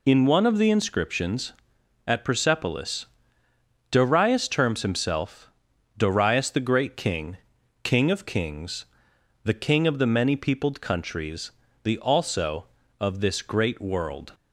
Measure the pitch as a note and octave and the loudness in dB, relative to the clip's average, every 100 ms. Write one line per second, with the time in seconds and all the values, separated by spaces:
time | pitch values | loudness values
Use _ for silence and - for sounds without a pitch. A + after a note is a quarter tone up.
0 | - C3+ C3 D#3+ A#3 G#3 G#3+ G#3+ - - | 6 6 6 4 4 4 4 2 0 -4
1 | E2 - F2 A#2+ - - _ _ _ _ | -4 -4 -2 -4 -6 -14 _ _ _ _
2 | - A#2 - A#2+ D#3+ D#3+ F2+ D2 - - | -4 -2 -2 0 0 0 -2 -6 -8 -10
3 | - _ _ _ _ _ _ _ _ B2+ | -12 _ _ _ _ _ _ _ _ 2
4 | B2+ D#3+ G#3+ B3+ - - B2 A2 G2+ F#2 | 4 4 4 2 -2 0 0 0 -2 -2
5 | - D#2 F#2 - - _ _ _ _ - | -2 -2 -4 -10 -20 _ _ _ _ 0
6 | G2+ G2 G#2 B2 C3 C#3+ B2 B2+ C3+ - | 2 4 4 2 0 -4 0 0 0 -4
7 | G#2+ E2 D#2 F#2 _ _ _ _ - B2 | -4 -4 -8 -12 _ _ _ _ 0 2
8 | D3 G3 - G#2 D#2+ D2+ F2 - - _ | 2 0 -4 -4 -4 -8 -10 -12 -14 _
9 | _ _ _ _ G#2+ A2 - D3+ D#3+ C#3 | _ _ _ _ -4 -4 0 2 2 2
10 | B2+ A#2 B2+ C#3 - C3+ C#3+ C3+ - F2+ | 2 2 2 0 -2 -2 -4 -6 -4 -4
11 | - E2+ D#2 E2 - _ _ _ A2 A2+ | -4 -8 -8 -8 -14 _ _ _ -4 -2
12 | B2+ D#3 E3 - D#2+ D#2 - _ _ _ | 0 0 0 -4 -4 -4 -10 _ _ _
13 | G2+ G2 G2+ - - G#2 A2+ A#2 G2 F#2 | -4 0 -2 -2 -4 0 0 -2 -4 -4
14 | D#2+ C#2+ C#2 - _ | -4 -8 -14 -20 _